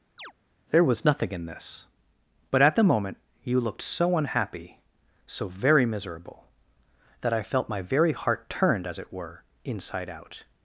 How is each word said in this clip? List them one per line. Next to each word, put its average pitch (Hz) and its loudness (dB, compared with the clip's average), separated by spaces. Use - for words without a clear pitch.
"There 170 6
was 127 2
nothing 139 2
in 87 -6
this; - -12
but 131 2
at 147 6
the 226 6
moment 107 2
you 123 0
looked 117 -2
so 175 0
unhappy, 104 -4
so - -6
very 120 2
miserable, 95 -8
that 120 0
I 110 0
felt - -2
my 101 -4
very 143 2
heart - -2
turned, 117 2
as 87 -6
it - -12
were, 85 -10
inside 92 -4
out. - -14